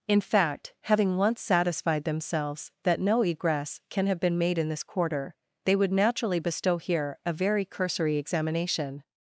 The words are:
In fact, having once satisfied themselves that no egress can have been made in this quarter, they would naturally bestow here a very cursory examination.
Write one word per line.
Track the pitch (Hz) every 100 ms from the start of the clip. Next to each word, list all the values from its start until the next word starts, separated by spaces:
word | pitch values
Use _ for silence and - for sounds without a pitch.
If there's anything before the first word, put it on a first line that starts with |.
| -
In | 208
fact, | - 208 160 143 - _
having | - 214 196 185
once | 202 233
satisfied | - 175 175 165 170 151
themselves | 156 156 - 160 147 147 - _
that | 185 170
no | 196 233
egress | 185 160 170 151 147 - _
can | - 196
have | 175
been | 180 170
made | 175 170
in | 156
this | 156
quarter, | - - 170 147 143 - _ _
they | -
would | 190 196
naturally | 190 214 240 214 175
bestow | 170 - 185 175
here | - 165 143 -
a | 175
very | 165 190 208
cursory | 190 - 180 - 156 147
examination. | 143 165 156 165 175 - 139 139 _ _